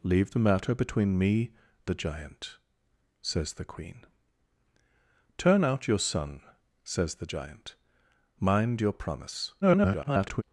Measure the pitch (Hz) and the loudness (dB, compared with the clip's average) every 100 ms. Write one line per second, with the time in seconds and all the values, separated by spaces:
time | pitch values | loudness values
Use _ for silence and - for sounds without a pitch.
0 | 92 92 98 123 110 95 - 123 120 117 | 4 4 4 2 4 4 0 -2 0 2
1 | 101 92 95 110 120 _ _ _ - 85 | 2 4 4 2 -2 _ _ _ -6 -4
2 | 82 76 73 - - - _ _ _ _ | -4 -8 -14 -14 -16 -16 _ _ _ _
3 | _ _ - 90 76 - - - 80 120 | _ _ -6 -4 -4 -8 -14 -12 -14 -16
4 | - _ _ _ _ _ _ _ _ _ | -20 _ _ _ _ _ _ _ _ _
5 | _ _ _ - 175 196 147 131 - 104 | _ _ _ 0 2 4 2 0 0 0
6 | - 85 71 69 - _ _ _ - - | 0 -4 -6 -12 -20 _ _ _ -8 -4
7 | 82 - 82 80 69 73 - _ _ _ | -4 -4 -10 -10 -10 -16 -20 _ _ _
8 | _ _ _ _ 92 101 113 117 104 - | _ _ _ _ 2 2 2 0 0 -2
9 | - 73 69 - - _ 190 180 202 - | -8 -8 -10 -12 -12 _ 4 6 4 0
10 | - 98 98 - - | 0 0 0 -4 -6